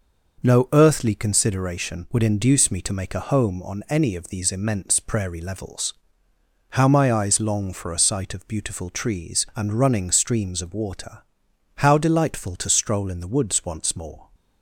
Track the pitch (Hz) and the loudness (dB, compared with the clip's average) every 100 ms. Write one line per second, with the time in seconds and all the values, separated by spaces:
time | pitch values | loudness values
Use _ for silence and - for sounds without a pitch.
0 | _ _ _ - 123 123 127 147 156 143 | _ _ _ -2 4 6 6 6 6 6
1 | 117 104 107 - 117 95 92 87 - 85 | -2 -2 0 0 0 -2 -6 -6 -8 -8
2 | 87 123 113 104 120 139 - 92 - 95 | -4 0 2 2 4 4 2 0 -4 -6
3 | 92 95 - 139 113 90 95 98 - 151 | -4 -6 0 0 2 -2 -8 -10 -2 0
4 | 143 87 - 92 92 95 107 101 - - | 0 -2 -8 -4 -4 -2 -4 -4 -2 -4
5 | - 110 95 85 85 92 - - - - | 0 -2 -2 -6 -10 -10 -12 -8 -8 -10
6 | _ _ _ _ _ _ _ - 135 143 | _ _ _ _ _ _ _ 2 4 6
7 | 135 110 101 - 110 104 98 85 87 85 | 4 2 0 0 0 -2 -4 -8 -8 0
8 | - 101 95 92 - 107 - - 90 - | 0 0 -6 -10 -6 -6 -6 -10 -8 -6
9 | 123 92 82 - - - 104 110 135 113 | -4 -4 -4 -4 -4 -4 -2 2 2 2
10 | 90 - - 117 98 90 87 101 104 87 | 0 0 2 -2 -2 -6 -8 -6 -6 -8
11 | - - _ _ _ _ _ - 143 151 | -14 -18 _ _ _ _ _ 2 4 6
12 | 160 160 160 - 98 90 - - - 104 | 4 2 0 -4 -10 -8 0 0 0 -2
13 | 98 87 87 135 107 - 87 80 - - | -2 -6 -2 -2 0 -2 -4 -6 -6 -6
14 | 78 71 - _ _ _ | -10 -14 -20 _ _ _